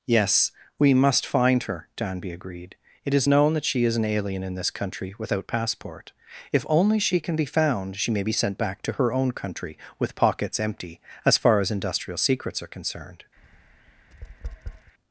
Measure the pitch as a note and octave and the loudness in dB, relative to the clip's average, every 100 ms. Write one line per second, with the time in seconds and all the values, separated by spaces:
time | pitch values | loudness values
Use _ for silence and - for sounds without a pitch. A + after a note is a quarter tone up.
0 | - A#2 G2 - - _ - _ C#3+ C3 | 4 2 4 0 -2 _ -20 _ 4 6
1 | C#3 C3 - C3+ B2 B2+ - E2+ - - | 4 2 0 2 4 2 0 -8 -10 -6
2 | G2+ F#2 F#2 F2 F#2 F2+ F2+ - _ _ | -4 -4 -6 -8 -10 -10 -12 -18 _ _
3 | C#3 C#3 C#3+ C#3+ D3 D#3+ - B2 A#2+ A#2 | 0 2 4 4 4 2 -2 0 2 2
4 | G#2+ G#2+ G2+ F#2+ F#2+ F#2 - - G2 - | 0 0 0 -4 -4 -4 -6 -4 -6 -6
5 | F#2+ G2+ G#2+ G2+ - A#2 A2+ - F2+ E2 | -10 -8 -2 -2 -2 -4 -4 -6 -10 -14
6 | - _ - - - C3+ - D#3 G#3 G#3+ | -18 _ -20 -20 -2 -2 2 2 4 2
7 | - F3 D#3+ D#3+ C#3+ E3 D#3 A2 F#2+ G2+ | 0 0 0 -2 0 2 2 2 -2 -4
8 | - G#2 G2+ A2 G#2 G2 G2+ F#2+ - - | -2 0 0 0 -2 0 -4 -2 -6 0
9 | B2 B2+ C3 - F#2+ F2 D#2+ - - - | 0 2 -2 -2 -8 -6 -10 -10 -20 -6
10 | A#2+ - A#2 - G2+ - G#2+ - F2 E2+ | -6 2 2 2 -4 -2 -4 -4 -10 -12
11 | - - - - B2+ G#2 F#2+ G2+ F#2+ - | -20 0 2 4 4 4 2 -2 -4 -6
12 | - F2 - B2+ G2 - E2+ - F2 E2+ | -8 -4 -2 0 -2 -8 -12 -10 -10 -10
13 | D#2 E2+ - _ _ - _ _ _ _ | -14 -16 -20 _ _ -20 _ _ _ _
14 | _ - - - - - - - _ _ | _ -18 -18 -12 -12 -10 -14 -14 _ _
15 | _ | _